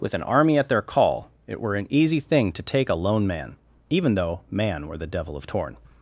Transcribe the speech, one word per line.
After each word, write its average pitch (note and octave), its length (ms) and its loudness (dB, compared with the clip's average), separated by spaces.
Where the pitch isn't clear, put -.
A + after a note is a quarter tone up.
With G#2 140 -4
an F2 80 -4
army D3+ 340 4
at C#3 100 2
their A2 140 2
call, E2 480 2
it - 160 -8
were G#2 140 -2
an G2+ 160 -2
easy D#3 280 2
thing B2 340 2
to - 100 -10
take C3+ 260 0
a F#2 60 2
lone G2+ 320 0
man, D2+ 280 -6
even D#3 240 2
though F2 340 0
man G2 380 -2
were D#2+ 100 -10
the D#2+ 120 -8
Devil D#2 280 -6
of C#2 120 -12
Torn. E2+ 280 -4